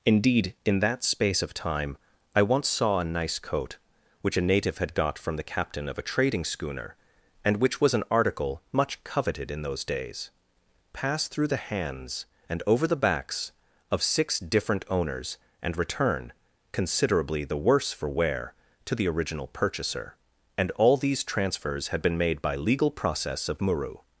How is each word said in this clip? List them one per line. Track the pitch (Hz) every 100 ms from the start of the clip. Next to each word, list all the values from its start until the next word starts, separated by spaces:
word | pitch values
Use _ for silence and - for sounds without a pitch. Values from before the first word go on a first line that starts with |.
Indeed, | - 107 127 120 92 -
in | - 98
that | 104 123
space | - - 104 90
of | 80
time, | - 85 76 73 71 _ _ _
I | 104
once | 104 131 143
saw | - 113 95
a |
nice | 85 82 80 -
coat, | - 78 65 - _ _ _ _
which | 98
a | -
native | 87 101 95 -
had | 87
got | - 78 -
from | -
the | 78
captain | - - 85 73 71
of | -
a | -
trading | - 135 107
schooner, | 80 - 78 67 55 - _ _ _ _
and | 104 104
which | 127 -
was | 143
an | 117 -
article | 113 107 - 69 69 _
much | 135 139 -
coveted | - - 85 71 60
in | 76
those | 73 67
days, | - 69 64 53 - _ _ _ _ _ _
pass | - 135 156 -
through | - 151
the | -
hands, | - 104 78 65 - - - _ _
and | 85
over | - 120 160
the |
backs, | 156 107 76 - - - _ _ _ _
of | 95
six | - - 156 -
different | 85 107 - 98 -
owners, | 92 78 65 65 - _ _
and | - 85
return, | 85 - 135 71 62 - _ _ _
considerably | - 90 - 135 92 71 76
the | 71 76
worse | 87 139 -
for | - 76
wear, | 69 82 64 62 _ _ _
to | -
the | 113 92
original | 80 78 78 67
purchaser; | - 101 - 78 64 53 - _ _ _ -
and | 92
all | - 113 135
these | 139 135
transfers | - - 98 - 73 71 -
had | 82
been | 87 85
made | 85 78
by | 80
legal | 71 82 135 151
process | - 90 76 - 67 -
of | 76
muru. | 98 80 64 - _ _